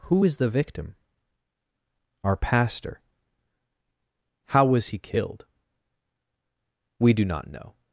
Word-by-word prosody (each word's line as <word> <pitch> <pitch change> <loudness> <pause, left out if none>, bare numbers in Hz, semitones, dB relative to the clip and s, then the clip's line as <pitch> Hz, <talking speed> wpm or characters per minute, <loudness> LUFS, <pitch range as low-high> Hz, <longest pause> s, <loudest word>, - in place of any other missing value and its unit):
"Who 185 +3 +3
is 175 -7 +3
the 125 -3 +1
victim?" 135 +6 -4 1.3
"Our 95 0 0
pastor." 120 -3 -1 1.4
"How 135 0 +5
was 125 -5 +2
he 105 - -7
killed?" - - -5 1.6
"We 120 0 +7
do 110 -2 +1
not 90 -5 -6
know." - - -17
120 Hz, 105 wpm, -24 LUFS, 105-135 Hz, 1.6 s, We